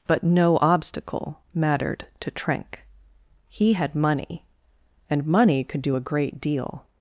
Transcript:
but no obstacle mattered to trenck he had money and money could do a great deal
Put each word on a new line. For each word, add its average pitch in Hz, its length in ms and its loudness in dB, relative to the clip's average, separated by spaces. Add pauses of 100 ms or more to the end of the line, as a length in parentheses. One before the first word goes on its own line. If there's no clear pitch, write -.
but 165 160 2
no 170 340 4
obstacle - 800 -2 (140)
mattered 151 520 -2 (140)
to - 120 -8
trenck - 480 -6 (720)
he 220 240 2
had 151 220 -2
money 151 480 0 (640)
and 151 160 0
money 160 380 4
could 139 180 -6
do 131 160 0
a 131 60 0
great 143 400 -4
deal 147 460 -4 (140)